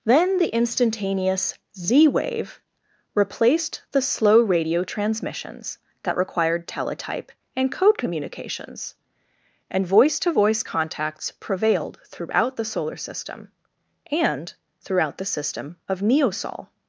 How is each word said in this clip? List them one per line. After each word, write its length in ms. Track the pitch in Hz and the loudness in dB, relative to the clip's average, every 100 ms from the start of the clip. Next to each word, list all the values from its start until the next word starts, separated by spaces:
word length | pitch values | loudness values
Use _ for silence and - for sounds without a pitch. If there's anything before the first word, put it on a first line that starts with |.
Then 340 | - 277 359 381 | 4 4 4 2
the 140 | 349 | 2
instantaneous 1000 | 226 233 - 233 220 196 196 185 190 - - _ 190 | 2 0 2 0 0 -2 0 0 0 -4 -8 _ -10
Z 300 | 175 269 311 | 2 6 6
wave 520 | 175 - - 190 - _ _ _ _ _ | 4 -2 -4 -6 -12 _ _ _ _ _
replaced 720 | - 202 - 226 320 - - _ | 0 0 2 2 4 -2 -10 _
the 100 | 277 | -2
slow 400 | 254 - 214 220 | 0 2 6 6
radio 420 | 220 175 160 170 | 6 2 2 0
transmissions 920 | 185 - 214 220 - - - - - - _ _ | -2 -2 -2 -2 -4 -8 -12 -12 -12 -14 _ _
that 140 | - 170 | -4 -2
required 500 | 185 - 165 170 170 | -2 0 0 -2 -4
teletype 640 | 143 135 - - 160 - - _ | -6 -6 -6 -6 -8 -8 -20 _
and 160 | - 262 | -2 -2
code 260 | - 392 427 | 4 2 4
communications, 960 | 170 165 143 - - - - - - _ _ _ _ _ _ _ _ | -2 -4 -6 -10 -10 -10 -12 -12 -14 _ _ _ _ _ _ _ _
and 160 | 190 | -2
voice 340 | 180 196 294 - | 4 6 6 2
to 120 | 349 | 0
voice 320 | 302 208 220 | 2 2 0
contacts 680 | - 165 160 - 156 - - - | -4 -4 -4 -4 -6 -6 -14 -12
prevailed 580 | - 185 220 185 143 - - | -6 0 2 2 -2 -10 -20
throughout 500 | - 170 - 247 262 | -10 -2 0 0 -2
the 80 | |
solar 320 | 220 185 156 165 | -4 -4 -4 -6
system, 540 | - - - - - _ _ _ _ _ - | -10 -10 -12 -14 -16 _ _ _ _ _ -6
and 440 | 320 240 139 170 - _ _ | -2 0 -2 -8 -16 _ _
throughout 380 | - 185 156 - | -2 0 0 -4
the 80 | 190 | -6
system 500 | - 147 - 135 175 - | -4 -6 -8 -10 -12 -6
of 120 | 185 | -2
Neosol. 720 | 208 277 254 - - - - _ | 2 2 2 -2 -8 -10 -16 _